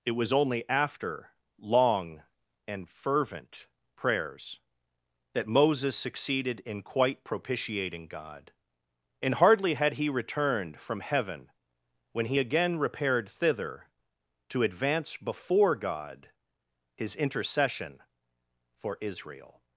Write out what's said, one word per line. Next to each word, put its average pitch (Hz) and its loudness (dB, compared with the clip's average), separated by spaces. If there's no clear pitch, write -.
It 123 0
was 117 2
only 131 2
after 131 -2
long 104 4
and 98 -8
fervent 135 -4
prayers 82 -4
that 110 -2
Moses 135 4
succeeded 131 -4
in 104 -8
quite 135 0
propitiating 92 -4
God, 78 -14
and 131 0
hardly 190 6
had 139 2
he 147 -2
returned 123 -2
from 104 -6
heaven, 95 -4
when 117 -2
he 135 0
again 160 0
repaired 131 0
thither 104 -2
to 123 2
advance 135 0
before 180 2
God 76 -8
his 107 -4
intercession 131 -2
for - -6
Israel. 73 -10